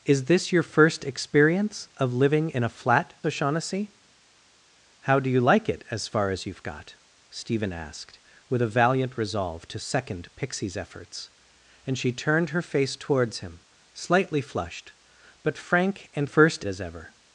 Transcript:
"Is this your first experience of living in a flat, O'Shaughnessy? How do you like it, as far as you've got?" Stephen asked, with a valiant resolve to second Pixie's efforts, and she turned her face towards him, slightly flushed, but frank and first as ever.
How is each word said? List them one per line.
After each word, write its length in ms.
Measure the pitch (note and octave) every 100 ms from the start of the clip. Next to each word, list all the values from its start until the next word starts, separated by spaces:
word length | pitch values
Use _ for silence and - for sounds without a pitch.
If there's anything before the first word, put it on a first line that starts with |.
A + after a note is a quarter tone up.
"Is 220 | - C#3
this 260 | B2+ F3+ -
your 120 | F3
first 420 | D#3 - D#3+ -
experience 800 | C#3 B2+ - D3 D3+ F3+ G#3 - - -
of 160 | C3
living 360 | B2 C#3 D3+ D#3+
in 140 | B2+
a 60 | A#2
flat, 440 | - B2+ B2 F3 -
O'Shaughnessy? 640 | D#3+ - C#3+ D#3+ - F#3+ G#3 _ _ _ _ _ _ _ _ _ _ _
How 180 | - C3+
do 100 | C3
you 120 | B2+
like 280 | B2 G#3 -
it, 140 | D#2+ -
as 160 | A2 -
far 240 | A2+ G2
as 160 | F#2 G2+
you've 160 | F2+
got?" 320 | - D#2 - - _ _ _
Stephen 440 | - - A2+ G#2
asked, 480 | E2+ D2+ - - - _ _ _
with 120 | B2+
a 80 | A#2
valiant 480 | A2+ A#2+ C3 C3 B2+
resolve 500 | G#2+ G#2+ F#2 E2+ -
to 120 | A2
second 500 | - C3+ - F#2 - -
Pixie's 400 | C3+ - G2+ G2
efforts, 520 | E2+ F2+ F2 - - _ _ _ _ _
and 140 | - C3
she 140 | B2+
turned 380 | B2 - D#3 E3+
her 120 | E3
face 320 | - D3 C3+
towards 460 | - - C3+ A#2+ -
him, 180 | F#2 E2+ _ _ _
slightly 480 | - - F3+ F#3 D3+
flushed, 520 | B2 A2 E2+ - - _ _ _ - _
but 140 | D#3 -
frank 520 | - F3 F#3+ G3 -
and 160 | D3+
first 420 | C#3+ - D#3+ - G2+
as 140 | F#2+
ever. 340 | F2 E2 E2 _ _